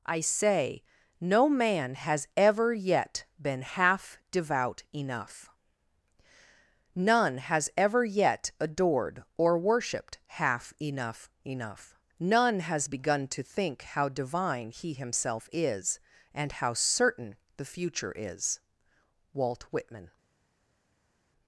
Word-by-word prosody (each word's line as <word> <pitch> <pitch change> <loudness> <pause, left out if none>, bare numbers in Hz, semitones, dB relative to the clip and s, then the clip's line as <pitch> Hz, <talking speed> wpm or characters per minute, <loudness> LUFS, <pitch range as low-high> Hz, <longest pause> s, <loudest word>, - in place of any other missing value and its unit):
I 165 0 -1
say 205 +5 +2 0.4
no 205 +10 +5
man 215 - +2
has 150 +1 -2
ever 220 +3 +6
yet 190 -7 0
been 140 -3 -3
half 185 +7 +2
devout 150 -9 -1
enough; 135 -5 -8 1.5
None 210 - +4
has 145 +3 0
ever 210 +7 +5
yet 205 -3 +2
adored 160 +2 0
or 170 +1 +5
worshipped 220 +8 0
half - - -1
enough; 130 -6 -6 0.2
enough 120 -7 -10 0.2
None 225 +3 +4
has 155 -4 -1
begun 140 0 -1
to 135 +1 -5
think 170 - -4
how 145 -1 -1
divine 135 -3 -3
he 160 +6 -8
himself 120 -4 -3
is, 155 - -1 0.3
and 145 -1 -4
how 120 -1 -2
certain 120 - +3 0.2
the 140 - -8
future 175 +4 -5
is." - - -3 0.7
Walt - - -3
Whitman. 485 +1 -8
160 Hz, 110 wpm, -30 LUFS, 135-195 Hz, 1.5 s, ever